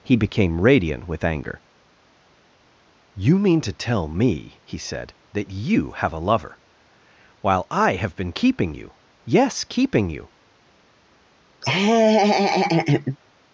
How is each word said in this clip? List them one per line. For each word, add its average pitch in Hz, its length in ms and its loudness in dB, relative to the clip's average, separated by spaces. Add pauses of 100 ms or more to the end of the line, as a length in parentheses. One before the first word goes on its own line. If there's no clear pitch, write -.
He 127 120 4
became 98 460 0
radiant 87 460 2
with 82 160 -6
anger. 80 380 -4 (1500)
"You 110 220 2
mean 185 260 2
to 92 100 -6
tell 101 340 -4
me" 80 580 -2
he - 140 -12
said, - 360 -10 (200)
"that 101 160 -6
you 104 440 -2
have 82 200 -4
a 80 100 -8
lover? 101 360 -2 (800)
While 95 300 0
I 185 240 0
have 98 200 -6
been 90 160 -6
keeping 107 440 -2
you! 52 180 -18 (320)
Yes 208 380 0
keeping 123 480 0
you!" 67 180 -12 (3250)